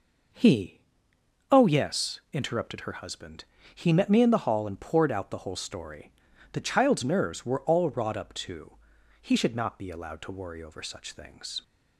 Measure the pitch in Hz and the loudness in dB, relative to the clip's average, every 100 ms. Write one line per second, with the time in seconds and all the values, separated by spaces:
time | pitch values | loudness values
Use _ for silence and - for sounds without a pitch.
0 | _ _ _ - 233 120 90 _ _ _ | _ _ _ 4 6 6 0 _ _ _
1 | _ _ _ _ _ 269 220 143 90 - | _ _ _ _ _ 6 8 4 0 -4
2 | - - _ 147 - 117 - - - - | -6 -8 _ -6 -4 -4 -4 -8 -10 -10
3 | 90 - 82 80 - _ - - 175 165 | -12 -14 -16 -18 -20 _ -20 -4 2 2
4 | 202 208 240 214 - 110 107 98 - 160 | 6 6 6 4 2 0 -2 -8 0 2
5 | 156 104 - 104 101 92 - 95 80 76 | 2 0 -6 -8 -8 -8 -8 -10 -12 -16
6 | - _ _ _ - 147 - 196 269 233 | -20 _ _ _ -10 -8 -2 2 2 2
7 | 127 180 92 82 120 131 - 165 170 123 | 2 0 0 -4 -4 -2 2 2 2 -2
8 | 110 107 87 - - 82 71 - _ _ | -4 -4 -8 -10 -10 -12 -14 -20 _ _
9 | _ _ - 247 151 117 107 - 92 82 | _ _ -2 0 0 -2 -6 -6 -12 -10
10 | 82 80 - 95 90 82 80 - - - | -10 -12 -12 -10 -10 -12 -14 -14 -14 -14
11 | - - 73 - - - _ _ _ | -16 -16 -20 -16 -12 -12 _ _ _